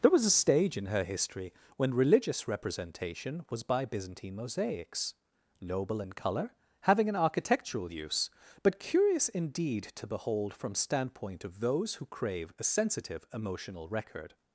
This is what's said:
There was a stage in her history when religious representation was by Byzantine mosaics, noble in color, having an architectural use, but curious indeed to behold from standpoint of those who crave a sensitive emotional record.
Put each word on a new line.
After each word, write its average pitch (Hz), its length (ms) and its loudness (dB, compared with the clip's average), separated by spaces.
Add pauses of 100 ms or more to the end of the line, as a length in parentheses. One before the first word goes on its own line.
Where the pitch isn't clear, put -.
There 294 100 10
was 294 140 6
a 208 60 6
stage 165 460 4
in 98 100 -4
her 101 160 2
history 92 500 -4 (240)
when 135 160 2
religious 143 540 4
representation 98 1040 -6
was 117 100 -6
by 131 240 0
Byzantine 95 500 -8
mosaics, 131 800 -4 (480)
noble 95 400 -2
in 92 140 -6
color, 113 420 -2 (260)
having 208 280 4
an 202 80 -2
architectural 156 720 0
use, 78 380 -4 (320)
but 190 160 4
curious 381 500 2
indeed 151 540 -2 (140)
to - 100 -10
behold 104 480 -2
from 101 220 -6
standpoint 123 680 -4
of 95 180 -8
those 127 340 0
who - 100 -10
crave 90 540 -4
a - 40 -6
sensitive - 680 -2
emotional 92 560 -6
record. 92 480 -8 (180)